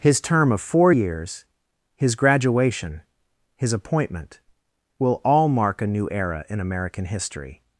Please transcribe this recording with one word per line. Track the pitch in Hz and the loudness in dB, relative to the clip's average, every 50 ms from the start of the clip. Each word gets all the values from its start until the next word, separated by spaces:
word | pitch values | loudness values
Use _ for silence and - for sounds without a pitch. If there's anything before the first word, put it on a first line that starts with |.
His | - 151 139 - | 6 4 4 4
term | - - 170 160 151 135 | 0 0 2 4 4 4
of | 110 95 | 2 0
four | - - - 165 175 | -2 0 2 4 6
years, | 180 175 123 104 90 82 80 82 92 - - _ _ _ _ _ _ _ _ _ _ _ | 6 6 4 2 -2 -4 -6 -8 -10 -12 -16 _ _ _ _ _ _ _ _ _ _ _
his | _ 139 127 117 | _ 0 0 0
graduation, | - 139 135 139 139 123 131 117 120 127 127 104 - - 82 76 78 _ _ _ _ _ _ _ _ _ _ _ | 2 2 2 4 4 2 2 2 2 2 0 0 -4 -8 -10 -10 -12 _ _ _ _ _ _ _ _ _ _ _
his | _ 131 117 117 | _ -4 -2 -2
appointment, | 104 _ - 165 156 135 - - 85 73 - - _ _ _ _ _ _ _ _ _ _ _ _ _ | -4 _ -2 -2 -2 -2 -2 -6 -12 -12 -14 -20 _ _ _ _ _ _ _ _ _ _ _ _ _
will | 131 123 120 - - | 0 0 0 0 2
all | 135 143 151 160 | 2 2 4 4
mark | 156 135 120 107 101 95 - | 2 2 2 0 0 -2 -2
a | 110 | -2
new | 104 104 104 104 - | -2 -2 -2 -2 -4
era | - 101 95 87 82 78 76 - | -4 -4 -4 -4 -4 -6 -8 -8
in | 104 104 | -6 -6
American | 92 92 92 92 92 90 - - 92 | -4 -4 -4 -4 -6 -6 -6 -8 -6
history. | 85 110 95 - - - 76 69 65 67 _ _ _ _ | -6 -6 -6 -8 -8 -10 -12 -14 -14 -16 _ _ _ _